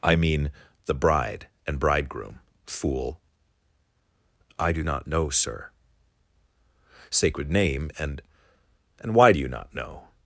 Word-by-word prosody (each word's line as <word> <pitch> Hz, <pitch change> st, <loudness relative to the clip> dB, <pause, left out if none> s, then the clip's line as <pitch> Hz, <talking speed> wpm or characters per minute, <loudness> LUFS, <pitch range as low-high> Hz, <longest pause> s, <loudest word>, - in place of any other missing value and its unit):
I 85 Hz, -, +6 dB
mean 80 Hz, -3 st, +1 dB, 0.3 s
the -, -, 0 dB
bride 65 Hz, -, +1 dB, 0.2 s
and 70 Hz, -, -4 dB
bridegroom, 75 Hz, -1 st, -1 dB, 0.3 s
fool!'"' 65 Hz, -2 st, -4 dB, 1.4 s
I 85 Hz, -, +1 dB
do 80 Hz, -1 st, -3 dB
not 75 Hz, -4 st, -4 dB
know, 80 Hz, -1 st, -1 dB
sir.'"' -, -, 0 dB, 1.4 s
Sacred 70 Hz, +1 st, +2 dB
name 80 Hz, -6 st, +1 dB
and 75 Hz, -3 st, -6 dB, 0.8 s
and 110 Hz, -, -6 dB
why 120 Hz, +1 st, +10 dB
do -, -, +5 dB
you 70 Hz, -, -3 dB
not 65 Hz, -, -11 dB
know?' -, -, -10 dB
75 Hz, 125 wpm, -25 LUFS, 70-80 Hz, 1.4 s, why